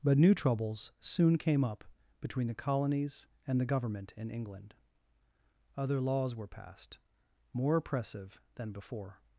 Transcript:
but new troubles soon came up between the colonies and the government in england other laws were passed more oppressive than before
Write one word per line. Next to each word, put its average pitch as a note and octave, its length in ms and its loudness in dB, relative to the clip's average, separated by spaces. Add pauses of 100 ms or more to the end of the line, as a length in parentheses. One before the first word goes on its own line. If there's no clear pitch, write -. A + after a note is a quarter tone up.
but C#3 140 6
new E3+ 160 10
troubles A2 640 0
soon E3 380 4
came D3 260 4
up G#2+ 200 -2 (380)
between B2 260 -2
the A#2 60 -4
colonies C#3+ 760 -2 (180)
and C3 140 2
the B2 60 2
government A#2 500 -2
in A2+ 140 -8
england G#2 440 -10 (1000)
other C#3 240 0
laws C3 360 0
were A2 120 -8
passed - 520 -14 (540)
more C3+ 220 2
oppressive A2 640 -4 (160)
than A2 160 -6
before G2+ 500 -10 (160)